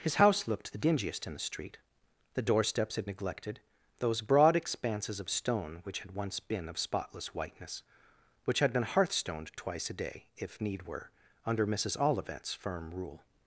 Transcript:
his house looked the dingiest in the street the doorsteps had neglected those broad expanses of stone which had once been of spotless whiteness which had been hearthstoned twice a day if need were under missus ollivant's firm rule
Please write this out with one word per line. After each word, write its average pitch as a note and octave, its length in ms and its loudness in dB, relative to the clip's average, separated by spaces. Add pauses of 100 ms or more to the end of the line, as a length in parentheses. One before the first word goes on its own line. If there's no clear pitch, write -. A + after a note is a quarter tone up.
his - 140 -2
house G3+ 320 6
looked - 260 -4
the A2+ 60 -8
dingiest B2+ 480 0
in E2 80 -8
the C#2+ 60 -10
street - 360 -10 (580)
the B2 80 -2
doorsteps A2 540 2
had G2+ 100 -4
neglected F#2+ 540 -6 (400)
those A2+ 220 0
broad C#3+ 340 8
expanses G#2+ 640 -2
of F#2 100 -8
stone F2 540 -2
which G2 160 -6
had F#2 160 -12
once G2 240 -4
been F2+ 300 -6
of E2 100 -6
spotless - 560 -4
whiteness - 480 -8 (600)
which - 160 2
had C3+ 100 4
been A#2+ 140 2
hearthstoned E2+ 720 0
twice - 320 -6
a G#2+ 40 -6
day F2+ 340 -6 (100)
if - 240 -8
need F#2+ 260 -2
were D2 240 -8 (340)
under A2 220 2
missus G#2 300 -2
ollivant's B2+ 560 -2
firm E2+ 400 -6
rule E2 300 -8 (240)